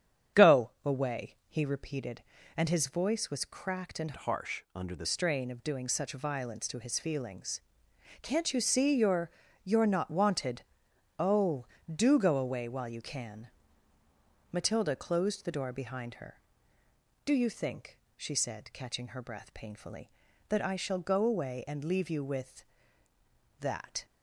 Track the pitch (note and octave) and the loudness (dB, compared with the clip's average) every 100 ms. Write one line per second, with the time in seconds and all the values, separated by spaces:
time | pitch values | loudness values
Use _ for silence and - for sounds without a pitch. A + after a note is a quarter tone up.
0 | _ _ _ - F#3 C#3 A2+ _ C#3+ C3+ | _ _ _ 10 10 10 4 _ -2 0
1 | C3 A#2 - _ _ - C#3+ C#3 - C#3 | -2 -2 -8 _ _ -2 -2 -2 -4 -8
2 | B2+ A#2 _ - - - D#3+ E3+ - F3 | -8 -10 _ -20 -10 -2 2 2 0 0
3 | F#3+ A3 - C#3 - - - F#3 F3+ - | 0 0 -4 -6 -6 -8 -6 -6 -6 -6
4 | D#3 C3+ - G#2 - - _ F#2 F2+ E2 | -6 -4 -2 -2 -2 -10 _ -8 -6 -4
5 | E2 - F3 C#3 B2+ B2 D3+ C3+ B2+ - | -4 -2 0 0 -4 -6 -6 -4 -4 -4
6 | C#3 C3 D3 C#3 B2 G#2+ - B2 B2+ - | -4 -6 -4 -4 -4 -6 -8 -8 -6 -6
7 | D#3+ D3 A#2 F#2+ - - _ _ _ _ | -2 -4 -4 -10 -10 -10 _ _ _ _
8 | - - - D4 E4+ C4 - - C#4 C#4 | -20 -16 -2 0 2 0 2 2 4 4
9 | G#3 F3 E3+ - - _ F#3 A3 A3 F#3+ | 4 4 -2 -10 -20 _ 0 4 4 2
10 | - E3 G#3 F#3+ C3 B2 - _ _ _ | 0 2 2 2 -2 -6 -14 _ _ _
11 | _ - F3+ G#3 F#3+ C#3 - - - D#3 | _ -2 2 4 4 0 -6 -18 -12 2
12 | A#3+ C#4+ F#3+ C#3 B2+ B2 A#2+ C3 A#2+ A#2 | 6 6 6 4 0 -2 -4 -6 -6 -8
13 | - C#3 A2+ G#2+ A#2 _ _ _ _ _ | -8 -8 -8 -10 -16 _ _ _ _ _
14 | _ _ _ _ _ F3 - A3+ F3 C3+ | _ _ _ _ _ -2 0 2 0 -2
15 | - E3+ G3 - - C#3+ C3 B2 A#2+ B2+ | 0 0 0 -2 -6 -4 -6 -6 -8 -8
16 | A#2+ - - - _ _ _ _ _ _ | -10 -12 -18 -18 _ _ _ _ _ _
17 | _ _ - C#4+ A#3+ - C#3+ G#2 - - | _ _ 0 2 2 -2 -6 -6 -14 -20
18 | _ _ - C#3+ - G#2+ - - B2+ - | _ _ -4 -2 -2 -6 -14 -12 -8 -8
19 | B2 C3 A#2 G#2 - - G#2+ G#2 E2+ - | -8 -10 -10 -12 -12 -14 -12 -12 -12 -14
20 | - _ _ _ _ G#3 D3 F#3+ - F#3 | -16 _ _ _ _ -2 0 -4 -2 -4
21 | E3+ G3 A3+ G#3 C3+ B2+ - D3 D3+ F#3+ | 2 2 4 2 -2 -6 -6 -6 -2 -2
22 | F3 D#3 C3+ C3+ B2+ - - _ _ _ | 0 -2 -2 -4 -6 -18 -20 _ _ _
23 | _ _ _ _ _ _ C#3+ F#2 - - | _ _ _ _ _ _ -4 -4 -8 -10
24 | - _ | -12 _